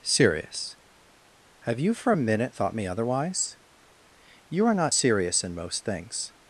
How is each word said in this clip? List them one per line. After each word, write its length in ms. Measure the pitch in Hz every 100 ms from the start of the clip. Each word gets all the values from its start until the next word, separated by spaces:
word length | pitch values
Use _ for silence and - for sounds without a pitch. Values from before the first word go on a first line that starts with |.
"Serious? 760 | - - 110 78 - - - - - - - - - _ _ _
Have 180 | - 117
you 140 | 175
for 180 | 233 254
a 60 | 190
minute 380 | 113 110 127
thought 200 | - 98
me 120 | 107 95
otherwise?" 720 | 90 117 131 165 185 - - _ - - _ _ _ - - -
"You 180 | 170 226
are 80 |
not 220 | 202 151
serious 500 | - 127 104 87 90
in 120 | 92
most 300 | 85 87 -
things." 500 | - 92 95 - - -